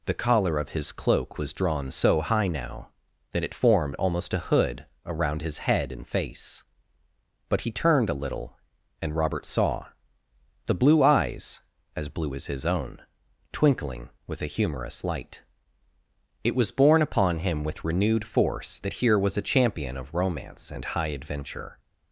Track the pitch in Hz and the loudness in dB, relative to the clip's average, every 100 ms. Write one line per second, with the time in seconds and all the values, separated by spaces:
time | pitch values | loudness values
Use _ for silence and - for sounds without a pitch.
0 | - 90 120 117 92 76 76 80 73 - | -4 -2 2 2 4 0 -2 -2 -4 -2
1 | - 92 - - 73 - 90 76 67 - | 0 2 0 -6 -6 0 0 0 -2 2
2 | 113 80 80 107 98 76 60 - - _ | 4 2 0 0 0 -2 -6 -10 -14 _
3 | _ _ _ 87 82 - 123 98 73 - | _ _ _ -4 -4 2 4 4 2 -2
4 | 92 85 - 90 - 147 76 67 - _ | -2 0 -2 -4 0 2 2 -4 -14 _
5 | - 80 78 76 80 - - 101 67 64 | -8 -2 -2 -2 -4 -4 0 0 -2 -8
6 | - 101 78 - - - _ _ _ _ | -4 -4 -4 -6 -6 -8 _ _ _ _
7 | _ _ _ _ _ 101 120 - 170 147 | _ _ _ _ _ -2 -2 0 4 4
8 | 101 69 69 58 58 _ _ _ _ _ | 2 0 -4 -6 -8 _ _ _ _ _
9 | 80 78 78 76 - - 92 57 - _ | -4 0 0 -2 -2 0 0 -2 -8 _
10 | _ _ _ _ _ _ - 92 127 156 | _ _ _ _ _ _ -4 2 4 6
11 | 135 131 65 53 - - _ _ _ 80 | 6 4 2 -2 -4 -4 _ _ _ -6
12 | 73 80 76 69 - 69 78 90 62 - | -6 -2 -4 -2 -4 -2 0 0 -4 -10
13 | - _ _ _ _ - 151 131 71 60 | -20 _ _ _ _ 2 2 2 -4 -6
14 | 58 _ - 78 78 - 101 67 58 - | -12 _ -10 -6 -4 -2 -2 -2 -4 -4
15 | 90 78 - - _ _ _ _ _ _ | -2 -4 -8 -18 _ _ _ _ _ _
16 | _ _ _ _ 120 123 113 - 143 160 | _ _ _ _ -2 2 0 4 6 6
17 | 151 - 95 82 92 76 76 - 85 85 | 4 2 2 2 0 0 -2 -2 -2 2
18 | 107 113 - - 82 57 - - 101 - | 2 2 2 2 2 0 -4 -4 -4 0
19 | 120 104 98 101 - 131 120 - 67 65 | 2 4 2 0 0 2 2 0 -6 -6
20 | 65 80 92 78 52 50 - - 65 - | -4 0 0 -2 -8 -8 -8 -6 -4 -4
21 | 78 71 - 73 71 - 52 - _ _ | -2 -4 -6 -6 -6 -10 -12 -16 _ _
22 | _ | _